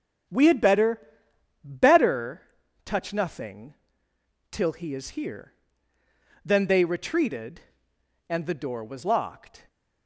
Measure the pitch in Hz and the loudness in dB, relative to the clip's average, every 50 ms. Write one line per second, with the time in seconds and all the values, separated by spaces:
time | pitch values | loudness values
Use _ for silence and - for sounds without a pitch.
0 | _ _ _ _ _ _ 175 220 285 330 330 233 - 196 196 196 220 226 233 - | _ _ _ _ _ _ 0 4 4 4 4 4 4 4 4 4 2 0 -2 -6
1 | - - _ _ _ _ _ _ _ _ _ _ - 143 139 131 - 262 330 330 | -12 -20 _ _ _ _ _ _ _ _ _ _ -20 -18 0 4 6 8 8 8
2 | 277 190 139 123 117 120 151 - _ _ _ _ _ _ _ _ _ - 196 190 | 6 4 2 -2 -4 -8 -10 -14 _ _ _ _ _ _ _ _ _ -4 -4 -4
3 | - - 202 208 190 160 - - 120 104 95 101 113 151 147 _ _ _ _ _ | -4 -4 -4 -4 -4 -4 -6 -12 -12 -12 -12 -16 -18 -20 -20 _ _ _ _ _
4 | _ _ _ _ _ _ _ _ _ _ - - 190 160 - - 175 156 139 135 | _ _ _ _ _ _ _ _ _ _ -6 -2 -2 -2 -2 -6 -10 -8 -8 -8
5 | 135 - - 302 302 180 107 104 - - _ _ _ _ _ _ _ _ _ _ | -10 -10 -10 -8 -8 -8 -10 -12 -16 -20 _ _ _ _ _ _ _ _ _ _
6 | _ _ _ _ _ _ _ _ _ 151 202 202 196 170 190 185 175 165 175 170 | _ _ _ _ _ _ _ _ _ 0 2 2 4 4 4 2 4 2 0 -6
7 | - - - 349 311 214 147 117 110 123 165 - _ _ _ _ _ _ _ _ | -6 -4 -2 0 0 -2 -4 -8 -12 -14 -16 -20 _ _ _ _ _ _ _ _
8 | _ _ _ _ _ _ 170 170 160 151 175 135 156 135 123 113 110 110 135 127 | _ _ _ _ _ _ -6 -6 -4 -6 -6 -6 -6 -6 -6 -8 -8 -10 -14 -8
9 | 123 180 233 196 120 87 82 - - - _ - _ _ _ _ _ _ _ _ | -2 -2 -2 -2 -2 -6 -12 -18 -20 -20 _ -20 _ _ _ _ _ _ _ _
10 | _ | _